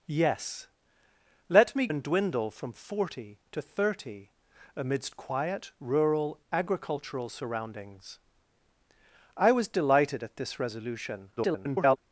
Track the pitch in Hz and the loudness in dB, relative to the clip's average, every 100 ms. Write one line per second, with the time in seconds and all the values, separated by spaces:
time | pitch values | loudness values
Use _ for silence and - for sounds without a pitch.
0 | - 151 160 117 - - - _ _ _ | -4 0 2 0 -6 -12 -16 _ _ _
1 | _ _ _ _ _ 180 240 269 247 147 | _ _ _ _ _ 8 8 2 0 -2
2 | 143 180 202 127 107 - 127 - - 208 | 0 0 2 0 -2 -6 -12 -12 -8 -4
3 | 185 - 107 104 _ - - - 208 202 | -4 -6 -14 -18 _ -10 -8 -2 -2 -2
4 | 127 101 98 _ _ _ - - 131 135 | -10 -14 -16 _ _ _ -14 -8 -2 -2
5 | - - - 131 160 196 - _ 117 147 | -4 -14 -6 -4 -2 -6 -10 _ 0 4
6 | 151 151 147 - _ 165 180 185 - 143 | 4 2 -2 -6 _ -2 0 -4 -2 -6
7 | - 135 120 - 123 117 110 107 101 98 | -4 -6 -6 -8 -6 -4 -6 -10 -14 -16
8 | - - _ _ _ _ _ _ _ _ | -20 -20 _ _ _ _ _ _ _ _
9 | _ _ _ - 202 247 220 185 143 139 | _ _ _ 4 4 4 2 0 6 6
10 | 143 127 113 - 131 - 123 110 113 113 | 6 -2 -8 -8 -8 -4 -4 -4 -8 -8
11 | - 104 98 - 113 151 101 139 139 131 | -8 -10 -8 -2 0 0 -2 2 4 2
12 | _ | _